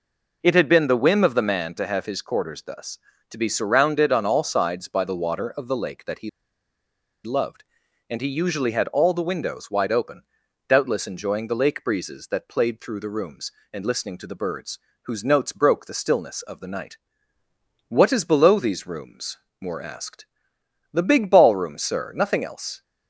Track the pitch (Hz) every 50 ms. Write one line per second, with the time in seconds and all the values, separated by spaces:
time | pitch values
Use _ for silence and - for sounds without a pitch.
0 | _ _ _ _ _ _ _ _ - 175 160 180 160 123 170 165 156 131 127 117
1 | 117 160 196 208 196 147 117 123 110 104 98 90 82 82 87 - 98 92 101 95
2 | - 107 98 - - - 127 107 87 80 76 - _ 76 67 - - - - _
3 | _ _ _ _ _ _ - 110 113 104 - - 113 101 113 131 143 156 151 143
4 | 151 143 131 117 104 101 117 147 160 - - 110 90 85 90 92 - - - 98
5 | 95 90 95 87 85 85 82 - 104 117 - - 127 120 135 120 92 76 - -
6 | - - - - - 104 _ _ _ _ _ _ _ _ _ _ _ _ _ _
7 | _ _ _ _ _ 110 127 135 110 60 - _ - _ _ _ _ _ _ _
8 | _ _ 120 117 127 139 135 151 180 180 151 151 131 120 110 117 101 - - 139
9 | 156 180 175 175 165 165 190 175 117 78 67 64 - - 101 101 98 101 110 123
10 | 110 - - - _ _ _ _ _ _ _ _ _ _ 131 139 131 127 110 98
11 | - 110 92 90 98 101 101 107 113 110 117 113 131 147 143 - _ 127 110 92
12 | 82 - 71 67 - _ 101 92 _ _ - 135 120 120 113 _ - - 110 101
13 | 98 104 104 110 98 80 69 65 - - _ _ _ _ - 101 92 113 123 -
14 | - 104 92 90 - 90 95 - 104 92 80 67 - - - _ _ _ _ _
15 | _ - 117 101 101 131 147 139 - - - - 143 143 120 - - - - -
16 | - - 143 107 82 67 - - - - 95 80 92 92 95 95 80 - - _
17 | _ _ _ _ _ _ _ _ _ _ _ _ _ _ _ _ _ _ 117 131
18 | 185 214 269 226 - - 160 139 151 180 214 202 131 110 92 - - 90 85 78
19 | 65 62 - _ - - - _ _ _ _ _ 92 90 82 76 82 76 64 -
20 | - - - - - _ _ _ _ _ _ _ _ _ _ _ _ _ - 160
21 | 175 196 285 277 214 185 196 185 151 120 104 95 87 78 73 73 - - 107 82
22 | 62 53 - 135 196 - - 156 104 - - - - - - - _ _ _ _
23 | _